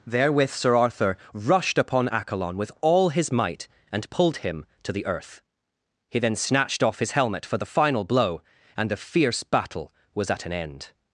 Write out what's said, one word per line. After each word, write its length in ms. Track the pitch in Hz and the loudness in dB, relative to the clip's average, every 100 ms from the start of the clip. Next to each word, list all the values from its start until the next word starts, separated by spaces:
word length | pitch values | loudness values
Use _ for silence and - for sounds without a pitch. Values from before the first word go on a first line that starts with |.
Therewith 440 | - 120 143 143 135 | -2 2 2 4 2
Sir 260 | - 127 | 2 2
Arthur 420 | 120 120 - 101 95 - | 4 4 2 0 0 -8
rushed 440 | 107 107 185 - - | -6 2 2 2 0
upon 320 | 127 131 123 | 0 0 0
Accolon 480 | 110 - 98 90 92 | -2 -4 -4 -4 -4
with 160 | 104 - | -6 0
all 280 | 156 180 185 | 2 4 4
his 220 | 151 156 | 0 0
might 360 | 120 95 82 - _ _ | 0 0 -4 -16 _ _
and 180 | 104 - | -8 -6
pulled 280 | - 175 - | 2 2 2
him 280 | 95 80 - _ | -6 -6 -12 _
to 80 | - | -6
the 140 | 98 98 | -6 -4
earth. 360 | 82 - - _ _ _ _ _ _ _ | -6 -8 -20 _ _ _ _ _ _ _
He 120 | 117 | -2
then 160 | 113 107 | 0 0
snatched 460 | - 135 135 - | 2 2 2 0
off 180 | 120 - | 0 0
his 120 | 113 | -2
helmet 340 | 143 123 90 - | 0 0 -2 -4
for 120 | 110 | -6
the 80 | 101 | -2
final 380 | - 151 123 | 0 2 0
blow, 380 | 92 127 107 80 _ _ _ - | 0 0 0 -2 _ _ _ -6
and 140 | 107 | -4
the 60 | 101 | -4
fierce 480 | - 170 135 - | -2 0 2 0
battle 480 | - 117 95 90 73 _ _ | -2 -2 0 -8 -10 _ _
was 160 | 104 98 | -4 -2
at 160 | 98 87 | -2 -2
an 60 | |
end. 380 | 87 80 69 - _ _ | -6 -6 -10 -18 _ _